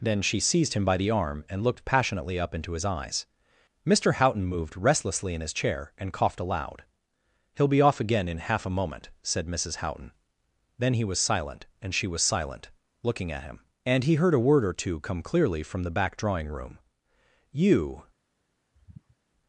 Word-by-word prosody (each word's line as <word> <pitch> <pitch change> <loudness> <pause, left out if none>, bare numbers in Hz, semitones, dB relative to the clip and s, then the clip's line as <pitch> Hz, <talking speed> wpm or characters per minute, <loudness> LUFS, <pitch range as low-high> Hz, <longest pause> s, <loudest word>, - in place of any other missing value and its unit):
Then 110 -4 0
she 105 +3 +2
seized 160 - +3
him 105 - 0
by 95 -1 +3
the 100 +4 +1
arm 75 -9 -2
and 95 +2 -5
looked 125 0 -1
passionately 100 -8 +1
up 85 -1 -4
into 85 +1 -7
his 80 -1 -4
eyes. 95 -8 -3 0.6
Mister 205 +1 +5
Houghton 130 -8 +3
moved 90 0 -5
restlessly 95 - +1
in 80 - -7
his 80 0 -5
chair - - -3
and 95 -1 -8
coughed - - 0
aloud. - - -5 0.7
"He'll 145 - +3
be 140 0 +5
off 145 -1 +6
again 115 -5 0
in 85 -1 -5
half 110 +5 -2
a 95 -1 -4
moment," 95 -1 -5
said - - -2
Missus 85 -1 -2
Houghton. - - -8 0.7
Then 125 0 +2
he 115 - 0
was 95 -4 -1
silent, - - 0 0.2
and 95 - -7
she 100 - +1
was 85 -3 0
silent, - - 0 0.3
looking 100 -8 -3
at 70 -3 -7
him. 65 -5 -16 0.2
And 130 0 +3
he 165 +4 +4
heard 175 +2 +4
a 145 - +6
word 140 +3 +5
or 90 - -1
two 85 -5 -5
come 90 -1 -6
clearly 145 - +1
from 90 +3 -6
the 85 -1 -5
back 95 -1 -1
drawing 95 -8 -2
room. 70 -4 -11 0.7
"You 135 - +2
95 Hz, 190 wpm, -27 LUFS, 85-125 Hz, 0.7 s, off